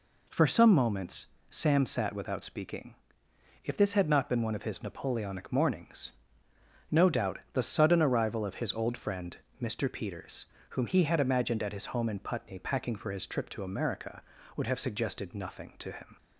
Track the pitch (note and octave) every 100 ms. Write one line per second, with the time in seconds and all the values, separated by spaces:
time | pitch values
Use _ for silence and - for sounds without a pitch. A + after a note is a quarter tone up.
0 | _ _ _ - D3+ - A3+ E3 A#2+ G2
1 | F2+ - - _ _ - D#3 C#3+ C3 -
2 | G#2 G2 G2 F#2+ - - F#2+ - A#2 -
3 | _ _ _ _ _ - - - G3+ G#3
4 | D#3 D3 - A#2+ A2+ G#2+ A#2 G2 G#2+ -
5 | C3+ A#2 G#2 F#2+ - B2+ D#3+ E2+ E2 -
6 | - _ _ _ _ _ _ - _ D3+
7 | F3+ C3 G2 - - - - - D#3 E3+
8 | D3+ A#2+ A2 A2+ G#2 - A2 A2+ A2+ A#2+
9 | - F#2 F2+ - _ _ A2+ - C3+ -
10 | G#2 E2+ - - - - - - A#2 F#3
11 | D3 D#3+ C3 B2+ B2 A2+ G#2 G2+ - A#2+
12 | A#2 G2+ - A#2 - F#2 - C3 - G#2+
13 | G#2+ F#2+ - - - - F#2+ G#2 D3 G2+
14 | - - - - - - A#2 C3 B2+ G#2+
15 | G#2+ - F#2+ G2+ F#2+ - F2 - F#2 -
16 | - - _